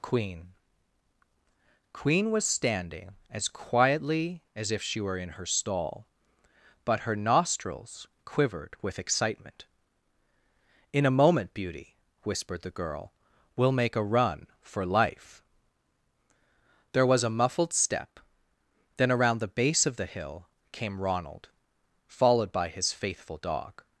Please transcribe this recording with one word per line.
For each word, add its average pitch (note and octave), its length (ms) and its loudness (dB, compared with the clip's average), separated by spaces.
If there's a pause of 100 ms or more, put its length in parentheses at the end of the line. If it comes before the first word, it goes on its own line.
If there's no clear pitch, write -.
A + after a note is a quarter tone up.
Queen F#2 460 -4 (1500)
queen F#3+ 380 2
was G#3+ 140 0
standing F#2 680 -4 (140)
as G#2+ 180 -6
quietly D#3 920 0 (140)
as G#2+ 160 -4
if G#2 100 -2
she - 180 -6
were F#2+ 180 -2
in F2+ 120 -8
her F2 160 -12
stall, F#2+ 640 -4 (760)
but A2+ 160 2
her A2+ 140 -2
nostrils G#2+ 920 0 (180)
quivered G#2 560 -2
with G2 160 -4
excitement. - 680 -4 (1300)
"In C#3+ 140 2
a C3 120 4
moment, C#3 360 6
Beauty," E2+ 440 -10 (260)
whispered F#2+ 400 -6
the F2+ 140 -10
girl, D#2 360 -8 (420)
"we'll B2+ 180 4
make A#2+ 220 0
a A2 80 0
run G#2 440 2 (140)
for - 240 -6
life." G2 580 0 (1500)
There C3 120 6
was B2+ 180 6
a A2+ 120 -2
muffled B2+ 380 2
step, - 460 -2 (760)
then B2+ 140 4
around A#2+ 280 2
the G#2+ 140 -6
base C3+ 320 2
of C3 120 -2
the F#2 100 -4
hill D#2+ 400 -12 (240)
came G2+ 300 -8
Ronald, F2+ 480 -4 (580)
followed A#2+ 440 4
by F2 180 -2
his - 220 -4
faithful - 460 -8
dog. - 460 -6 (180)